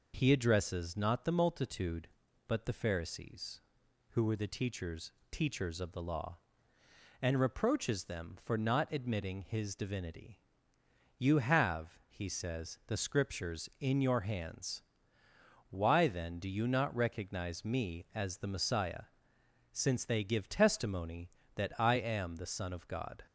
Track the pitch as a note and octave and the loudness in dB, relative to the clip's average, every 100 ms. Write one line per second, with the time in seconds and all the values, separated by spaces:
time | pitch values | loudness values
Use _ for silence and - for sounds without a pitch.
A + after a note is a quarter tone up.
0 | _ - B2+ C#3 A#2+ G#2 - F#2 E2+ G#2 | _ 2 6 6 8 6 4 -2 -2 0
1 | G#2 B2 - F3 E3+ E3 C3 - F2+ E2 | 2 2 2 2 2 2 -6 -2 -2 -2
2 | - _ _ _ - A2+ - - A2+ F#2 | -8 _ _ _ -4 -2 -2 -2 0 0
3 | E2 - - - - - _ _ _ _ | -2 -8 -14 -12 -12 -12 _ _ _ _
4 | _ - A2 G#2+ G2+ - B2+ - F2 D#2+ | _ 0 0 0 -2 -2 -4 -2 -6 -6
5 | - _ _ - D#3 - F2+ E2 F2+ F2 | -10 _ _ -2 -2 -2 -4 -4 -6 -6
6 | E2+ D#2+ E2 F2 _ _ _ _ _ - | -4 -4 -6 -10 _ _ _ _ _ -20
7 | - - B2+ C3+ C3 - A3+ C#4+ - G2+ | -20 -2 0 4 2 2 2 2 0 -2
8 | - E2+ E2+ F#2 - A2 A2 B2+ D#3+ D3 | -4 -6 -6 -10 -2 0 2 2 0 -2
9 | B2 G#2+ F#2+ F#2+ F2+ A2 G2+ - G2 G2 | 0 -2 -2 -6 -4 -2 -2 -4 -4 -4
10 | F2 - - - _ _ _ _ _ _ | -4 -8 -16 -20 _ _ _ _ _ _
11 | _ _ B2+ D3+ A#2 E3 G#2 E2 E2 - | _ _ 4 4 4 4 4 0 -6 -18
12 | _ - G2 - F2+ E2 D#2+ - - G#2+ | _ -6 -6 -4 -4 -4 -8 -14 -6 -4
13 | - C#3+ C3+ - F2 E2 - _ C3+ C#3 | 2 2 2 -2 -6 -6 -10 _ 0 2
14 | C3 B2 F#2+ G2 E2 - - - _ _ | 4 2 0 -4 -4 -8 -10 -10 _ _
15 | _ _ _ - - - _ F#2+ A2 D#3 | _ _ _ -20 -20 -20 _ 2 4 6
16 | E3 F2 E2+ E2+ F#2+ G2 A#2 C3 C#3+ A#2 | 4 2 -4 -4 -2 0 2 2 0 2
17 | A#2 - F#2+ F#2 F2 E2+ G#2+ B2+ G2 E2+ | 0 0 -6 -4 -4 -4 -2 0 -2 -6
18 | - - G2 F2+ G2+ F#2+ - A2+ F2+ D#2+ | -8 -4 -4 -4 -4 -2 0 0 0 -4
19 | - _ _ _ _ _ _ - C#3 B2 | -12 _ _ _ _ _ _ -2 0 0
20 | - A2+ G2+ A2+ - - G#3 - A2+ F#2+ | 0 -2 2 -2 -2 4 4 4 -2 -2
21 | E2 E2+ F2+ _ _ - G2+ - A2+ B2 | -4 -8 -12 _ _ -4 -4 2 2 4
22 | G#2+ A2 F2+ E2 F2+ - F#2+ F2 - E2+ | 0 -2 -4 -6 -6 -6 -6 -6 -6 -8
23 | D#2 E2+ - | -8 -12 -18